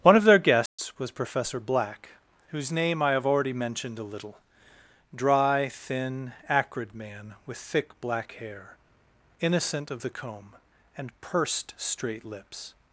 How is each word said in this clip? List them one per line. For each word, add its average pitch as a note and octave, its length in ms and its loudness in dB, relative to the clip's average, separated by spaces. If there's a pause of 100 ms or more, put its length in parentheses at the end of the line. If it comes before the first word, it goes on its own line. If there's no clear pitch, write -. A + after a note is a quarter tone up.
One F#3+ 120 12
of A3 80 6
their G#3 160 10
guests - 580 2
was B2+ 140 -6
Professor B2+ 480 -4
Black, A2 500 -4 (380)
whose C#3+ 240 -8
name E3 320 -2
I C#3 80 2
have C3+ 160 2
already C#3 260 2
mentioned A#2+ 460 -6
a A2 40 -8
little, G#2 360 -12 (760)
dry, C#3 580 2
thin, C3 640 -8 (160)
acrid B2 460 -2
man, G#2 400 -14 (100)
with B2 140 -12
thick - 420 -4
black A#2 380 -4
hair, G2+ 380 -14 (640)
innocent E3 500 -2
of A#2+ 120 -8
the B2+ 80 -6
comb, G#2 460 -12 (420)
and C3 140 -10 (100)
pursed, - 560 -4
straight A2+ 460 -6
lips. - 520 -14 (180)